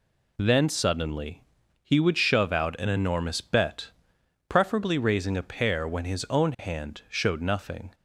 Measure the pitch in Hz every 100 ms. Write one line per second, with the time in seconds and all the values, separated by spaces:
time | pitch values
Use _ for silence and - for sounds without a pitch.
0 | _ _ _ - 104 127 151 - 95 82
1 | 80 73 73 87 _ _ _ _ _ 147
2 | 165 170 - 123 92 85 80 - 101 98
3 | 95 87 85 - - 117 85 - - _
4 | _ _ _ _ _ 180 190 220 196 160
5 | 113 101 95 95 - - 117 82 80 87
6 | 87 92 - 139 165 135 98 80 76 -
7 | - - 107 80 90 101 - 87 87 _